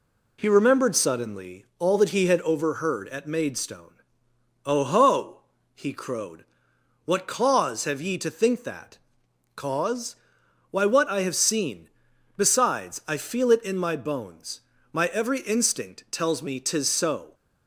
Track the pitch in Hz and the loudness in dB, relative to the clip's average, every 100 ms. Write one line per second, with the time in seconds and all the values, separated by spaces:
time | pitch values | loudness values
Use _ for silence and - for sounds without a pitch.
0 | _ _ _ _ 214 202 226 269 254 160 | _ _ _ _ 4 6 8 6 4 2
1 | 151 123 113 101 92 92 _ _ 175 202 | 0 0 -4 -8 -12 -16 _ _ 0 4
2 | 190 196 180 175 160 156 160 147 160 117 | 4 2 2 2 2 0 0 -2 -4 -4
3 | 98 135 151 160 151 123 - 92 82 _ | -6 -12 -6 -2 -2 -4 -10 -12 -18 _
4 | _ _ _ _ _ _ - 147 127 190 | _ _ _ _ _ _ -2 0 2 4
5 | 269 151 - - _ _ _ - 139 - | 6 4 -4 -18 _ _ _ -10 -10 -8
6 | - 117 98 82 _ _ _ _ _ _ | -8 -6 -8 -14 _ _ _ _ _ _
7 | - 180 180 - 254 254 147 113 156 139 | -2 -2 -2 0 2 4 0 -4 -6 -4
8 | 180 180 160 - 226 240 - 87 - - | -4 -4 -6 0 2 2 -6 -12 -18 -20
9 | _ _ _ _ _ - 139 135 190 247 | _ _ _ _ _ -10 -6 -2 -2 -4
10 | 233 - _ _ _ _ _ 190 208 262 | -8 -14 _ _ _ _ _ 0 4 4
11 | 285 196 185 156 - 220 165 90 82 _ | 4 0 -2 0 0 0 -2 -6 -18 _
12 | _ _ _ - 196 - 240 123 92 - | _ _ _ 0 2 4 2 0 -8 -14
13 | - 151 - 240 247 226 190 190 170 156 | -6 -6 -4 0 4 4 4 -4 -2 -4
14 | 127 143 98 80 - - _ _ _ 156 | -4 -6 -8 -16 -16 -16 _ _ _ -2
15 | 170 214 233 269 202 226 - - 98 92 | 0 0 -2 -2 -2 0 0 -2 -8 -14
16 | _ - 165 147 151 131 - 160 131 - | _ -4 -2 -2 -4 -6 -4 -2 -2 0
17 | 170 117 78 _ _ _ | -2 -4 -8 _ _ _